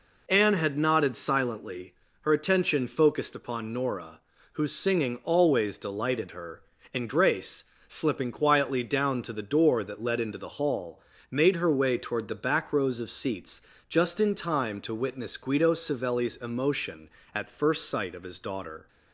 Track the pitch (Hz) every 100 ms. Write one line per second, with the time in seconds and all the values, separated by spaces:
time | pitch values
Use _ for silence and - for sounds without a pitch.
0 | _ _ - 190 214 185 160 143 156 156
1 | 143 113 - 135 123 107 110 90 92 _
2 | _ _ 151 151 - 185 175 143 123 -
3 | 156 147 117 110 - 117 110 120 127 98
4 | 80 - _ _ _ - 147 - 196 185
5 | 131 123 - 170 175 127 104 98 104 101
6 | 123 120 92 90 85 78 _ _ - 127
7 | 117 139 185 101 - - - _ _ -
8 | 156 135 127 - 147 143 127 131 113 135
9 | 143 127 113 107 104 151 160 120 101 101
10 | 117 120 110 101 90 - 147 117 87 -
11 | _ - _ 131 170 175 170 135 131 123
12 | - 120 110 110 131 151 - 147 135 120
13 | 113 - 139 98 - - - - _ 165
14 | 170 - 208 202 170 151 117 104 - 110
15 | 135 139 110 - 131 143 165 160 - 131
16 | 123 123 120 - 120 120 139 139 - 80
17 | 76 - - 104 101 - 147 151 - 127
18 | 95 87 90 90 104 98 82 80 - _
19 | _